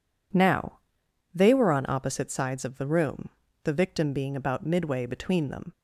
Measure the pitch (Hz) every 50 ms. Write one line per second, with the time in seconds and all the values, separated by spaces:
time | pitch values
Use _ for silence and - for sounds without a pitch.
0 | _ _ _ _ _ _ - 180 190 185 147 - - - - _ _ _ _ _
1 | _ _ _ _ _ _ _ 170 190 214 262 269 240 185 147 135 131 - 131 135
2 | - 139 - - 127 - - - 139 131 135 131 - 123 131 - 139 139 156 175
3 | 160 127 - - - - _ _ _ _ _ _ _ 165 147 156 190 - _ -
4 | 160 147 131 143 135 139 139 139 131 143 131 - - 151 170 180 165 151 135 127
5 | 123 120 127 - - - 185 175 151 127 - - - 170 _ _